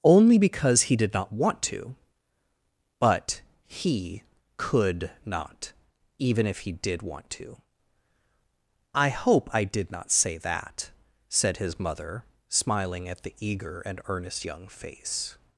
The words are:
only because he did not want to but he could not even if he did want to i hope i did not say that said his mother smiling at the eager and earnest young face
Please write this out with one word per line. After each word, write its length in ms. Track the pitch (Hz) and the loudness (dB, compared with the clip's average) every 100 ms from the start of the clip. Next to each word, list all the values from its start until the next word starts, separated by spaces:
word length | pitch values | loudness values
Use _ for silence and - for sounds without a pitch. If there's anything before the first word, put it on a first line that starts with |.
only 340 | 156 185 226 233 | 10 10 10 8
because 460 | 196 - 139 120 | 6 4 4 4
he 120 | - | 4
did 180 | 120 104 | 2 2
not 180 | 95 95 | 0 -4
want 300 | 107 190 - | 0 0 0
to 320 | - 98 120 135 _ _ _ _ _ _ _ _ _ _ | -6 -6 -12 -16 _ _ _ _ _ _ _ _ _ _
but 420 | 120 90 - - - _ _ | 2 4 -2 -10 -12 _ _
he 560 | - 185 117 90 101 _ _ _ - | -6 -2 -2 -6 -12 _ _ _ -10
could 540 | - 131 98 87 82 - | 0 2 2 -2 -8 -10
not 480 | - 87 73 - - _ _ _ _ _ | -8 -8 -8 -14 -16 _ _ _ _ _
even 300 | 131 113 104 | 0 2 0
if 120 | - | -2
he 100 | 104 | -8
did 320 | 82 101 87 | -6 -6 -6
want 260 | 92 69 - | -8 -12 -14
to 300 | - - - _ _ _ _ _ _ _ _ _ _ _ _ _ | -14 -14 -18 _ _ _ _ _ _ _ _ _ _ _ _ _
i 140 | 139 143 | 0 0
hope 440 | 127 247 175 - | 0 2 2 2
i 100 | 113 | -2
did 280 | 101 104 90 | -2 -4 -6
not 180 | 87 - | -10 -2
say 300 | - 92 80 | 0 0 -4
that 500 | 87 85 - - - _ _ _ _ | -6 -6 -8 -12 -14 _ _ _ _
said 280 | - 101 92 | 0 0 -2
his 220 | 95 - | -6 -6
mother 460 | 87 - 80 107 - _ _ | -8 -8 -10 -12 -16 _ _
smiling 580 | - - 104 92 90 90 | -2 0 -2 -4 -6 -10
at 140 | 92 | -10
the 140 | - - | -12 -8
eager 440 | 104 98 82 82 | -6 -6 -8 -10
and 200 | 98 92 - | -10 -10 -8
earnest 400 | 92 87 - | -8 -6 -8
young 240 | 85 76 98 | -8 -12 -16
face 680 | - - - - - - - _ | -16 -16 -14 -10 -8 -8 -14 _